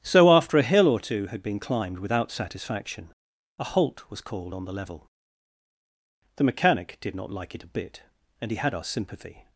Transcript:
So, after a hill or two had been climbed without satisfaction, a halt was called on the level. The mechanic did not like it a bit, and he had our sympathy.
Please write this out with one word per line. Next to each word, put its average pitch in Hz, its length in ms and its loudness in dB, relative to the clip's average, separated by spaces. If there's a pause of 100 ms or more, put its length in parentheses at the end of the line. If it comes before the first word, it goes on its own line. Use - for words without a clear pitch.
So, 175 280 8
after 165 260 6
a 143 60 6
hill 185 240 4
or 117 120 4
two 101 280 -4
had 104 160 -10
been 101 160 -4
climbed 95 400 -4
without 113 320 -2
satisfaction, 98 800 -10 (460)
a - 40 -6
halt - 460 -2
was 104 120 -14
called 90 340 -10
on 92 120 -10
the 95 60 -10
level. 90 360 -10 (1300)
The 151 60 2
mechanic 135 580 2
did 95 140 -8
not 95 160 -10
like 92 240 -10
it 87 80 -14
a - 40 -20
bit, - 360 -10 (380)
and 113 100 -8
he 107 60 -4
had 139 180 -4
our 82 80 -8
sympathy. - 600 -10 (100)